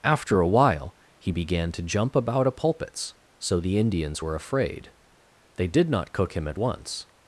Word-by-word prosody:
After 145 Hz, -10 st, +4 dB
a 85 Hz, -, +5 dB
while -, -, +4 dB, 0.2 s
he 95 Hz, -, -3 dB
began 85 Hz, -1 st, -1 dB
to 85 Hz, -, -7 dB
jump 105 Hz, -, 0 dB
about 130 Hz, 0 st, +3 dB
a 130 Hz, -, +3 dB
pulpits, 160 Hz, +3 st, -3 dB, 0.2 s
so 90 Hz, -, 0 dB
the 95 Hz, +3 st, -1 dB
Indians 85 Hz, -9 st, 0 dB
were 80 Hz, 0 st, -4 dB
afraid. 80 Hz, +1 st, -3 dB, 0.7 s
They 90 Hz, -, 0 dB
did 165 Hz, -, +4 dB
not 145 Hz, -, -1 dB
cook -, -, -1 dB
him 80 Hz, -3 st, -4 dB
at 75 Hz, -, -7 dB
once. -, -, -3 dB
90 Hz, 180 wpm, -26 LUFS, 85-130 Hz, 0.7 s, a